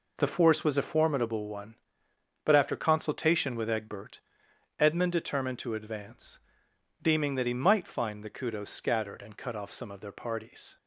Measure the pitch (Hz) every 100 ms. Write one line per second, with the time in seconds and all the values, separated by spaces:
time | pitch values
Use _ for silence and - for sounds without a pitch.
0 | _ - 139 - 165 156 156 135 - 156
1 | 156 143 117 110 104 104 107 - _ _
2 | _ _ _ _ - 147 139 135 - 156
3 | - - 160 165 139 117 110 110 110 101
4 | 107 - _ _ _ _ _ - 151 165
5 | 180 170 - 139 131 123 127 110 107 107
6 | 101 - - - _ _ _ _ _ _
7 | 160 156 147 131 123 123 151 208 - -
8 | 113 104 104 - 120 107 104 - - 117
9 | 104 101 110 - 127 110 101 - 113 101
10 | 104 - 120 113 110 - - -